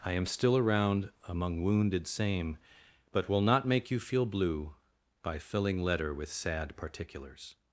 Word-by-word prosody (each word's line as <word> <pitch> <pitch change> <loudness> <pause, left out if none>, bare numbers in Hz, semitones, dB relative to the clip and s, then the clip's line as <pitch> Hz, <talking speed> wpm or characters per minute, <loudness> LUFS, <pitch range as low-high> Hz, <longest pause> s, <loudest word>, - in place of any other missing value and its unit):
I 90 - -3
am 90 +1 0
still 125 +6 +3
around 105 -4 +3 0.2
among 85 -1 -3
wounded 100 -3 +2
same, 90 -7 -1 0.5
but - - -1
will 100 0 +3
not 130 +5 +5
make 125 -1 +2
you 125 - +1
feel 125 +1 0
blue 80 -7 -2 0.5
by - - -4
filling 100 -3 -1
letter 80 -5 0
with 75 +1 -8
sad 80 -3 -4
particulars. - - -11
100 Hz, 155 wpm, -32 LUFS, 85-105 Hz, 0.5 s, not